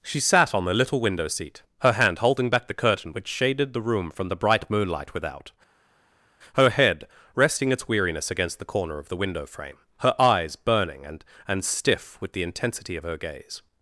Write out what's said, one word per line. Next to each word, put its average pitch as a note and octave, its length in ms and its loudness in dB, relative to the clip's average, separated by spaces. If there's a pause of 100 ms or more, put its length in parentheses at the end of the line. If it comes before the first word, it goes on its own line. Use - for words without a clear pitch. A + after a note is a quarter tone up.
She - 160 -6
sat E3+ 360 4
on F#2+ 100 0
the F2+ 80 0
little C3 260 0
window F#2 280 -2
seat, - 340 -10 (200)
her C3 120 6
hand G2+ 260 2
holding B2 300 2
back B2 180 0
the - 60 -8
curtain G2 400 0
which A2 140 -8
shaded C3+ 460 -2
the A#2+ 80 -4
room G#2+ 280 0
from F#2 200 -6
the F#2 60 -2
bright G#2+ 340 2
moonlight F#2 440 -2
without; D#2 380 -8 (1040)
her C3 160 6
head A2 380 2 (260)
resting C3+ 380 2
its - 160 -4
weariness F2+ 420 0
against F2+ 300 -4
the - 120 -12
corner D#2+ 280 -2
of C#2+ 80 -16
the F#2 80 -6
window F2 320 -4
frame; C#2+ 300 -14 (240)
her B2+ 180 2
eyes G2 360 4
burning E2+ 480 0
and D2+ 200 -14 (240)
and G2 160 -2
stiff - 580 -2
with G2 120 -10
the F#2 100 -4
intensity F#2+ 520 -6
of D#2 80 -8
her E2 140 -6
gaze. - 460 -12 (180)